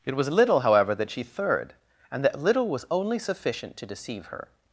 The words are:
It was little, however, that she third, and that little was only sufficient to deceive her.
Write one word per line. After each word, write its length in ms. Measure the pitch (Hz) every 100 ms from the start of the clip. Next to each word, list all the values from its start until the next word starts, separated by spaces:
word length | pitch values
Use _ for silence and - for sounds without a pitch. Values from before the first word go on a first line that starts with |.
It 100 | -
was 140 | 135 139
little, 320 | 175 254 160
however, 340 | 123 104 98
that 160 | 104 107
she 120 | -
third, 500 | 117 - 196 90 - - _ _ _
and 140 | 127
that 160 | 139 -
little 260 | 165 240 233
was 180 | 131 -
only 300 | 180 202 233
sufficient 580 | - 185 - 113 101 -
to 100 | 104
deceive 400 | 101 - 107 82
her. 220 | - - _ _